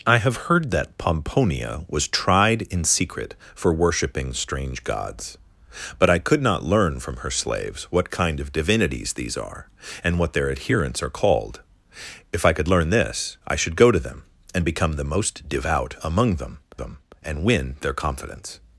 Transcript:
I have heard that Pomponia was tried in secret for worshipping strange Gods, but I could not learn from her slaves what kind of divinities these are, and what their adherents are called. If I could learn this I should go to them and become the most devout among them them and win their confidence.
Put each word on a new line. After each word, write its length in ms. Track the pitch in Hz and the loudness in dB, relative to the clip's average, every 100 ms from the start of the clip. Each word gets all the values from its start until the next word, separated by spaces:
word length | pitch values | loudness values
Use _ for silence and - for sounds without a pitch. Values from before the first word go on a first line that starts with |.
| - | 4
I 100 | 117 | 4
have 300 | 127 117 - | 4 -2 0
heard 240 | 170 147 | 0 2
that 260 | 82 - - | -2 -2 -4
Pomponia 880 | 92 80 - - 113 65 58 57 82 | 0 0 0 2 2 0 -6 -8 -4
was 200 | 73 - | -4 -2
tried 560 | - - 92 107 113 | -2 2 4 4 2
in 200 | 95 90 | -2 -2
secret 520 | 80 - 90 - 58 - - | 0 0 0 -4 -10 -14 -20
for 180 | - 92 | 0 2
worshipping 640 | 80 85 - - - 65 | 4 2 2 -2 -4 -6
strange 500 | 64 - 67 67 62 | -6 -6 -6 -6 -6
Gods, 540 | - 52 50 50 - - - _ - - - - | -6 -6 -8 -10 -14 -14 -20 _ -20 -16 -14 2
but 100 | 90 | 4
I 80 | 87 | 4
could 240 | - 151 | 4 2
not 240 | 127 85 | 4 0
learn 340 | 71 107 90 64 | 2 2 2 0
from 180 | - 60 | -8 -8
her 120 | 69 | -6
slaves 540 | - - 50 50 - - | -4 -2 -4 -6 -10 -2
what 180 | 87 80 | 0 0
kind 300 | - 87 71 | -2 -2 -2
of 120 | 71 | -4
divinities 640 | 78 78 110 85 60 50 | -2 2 2 2 -2 -6
these 240 | - 60 - | -6 -6 -6
are, 320 | 50 - - _ - - | -8 -12 -18 _ -16 -4
and 140 | 87 85 | -2 0
what 160 | 82 | 0
their 160 | 78 69 | 0 -2
adherents 540 | 67 - 123 69 60 | -4 0 0 0 -4
are 80 | 65 | -6
called. 500 | - 104 60 52 - _ _ _ - - - _ | 0 2 2 0 -16 _ _ _ -18 -18 -18 _
If 120 | - | 2
I 80 | 90 | 2
could 140 | 78 78 | 2 4
learn 220 | 92 80 | 4 4
this 480 | 113 58 - - - - | 2 0 -4 -8 -10 -6
I 80 | |
should 200 | - - | -4 -4
go 160 | 82 120 | 8 8
to 80 | 92 | 8
them 240 | 64 57 - _ - | -2 -14 -20 _ -6
and 100 | 92 | -2
become 280 | 85 78 80 | -2 0 -2
the 100 | 73 | -2
most 440 | 73 87 107 - 73 | -2 -2 -2 -6 -6
devout 480 | 71 80 73 60 - | -4 0 -2 -2 -8
among 340 | 80 85 120 80 | -2 2 2 0
them 200 | 67 - _ - | -6 -12 _ -12
them 200 | - - _ - | -12 -12 _ -14
and 220 | - 76 | -8 -2
win 320 | 98 101 65 65 | 2 2 -2 -6
their 120 | 76 | -6
confidence. 680 | 69 76 67 - - - - - | -2 -4 -4 -10 -14 -16 -18 -20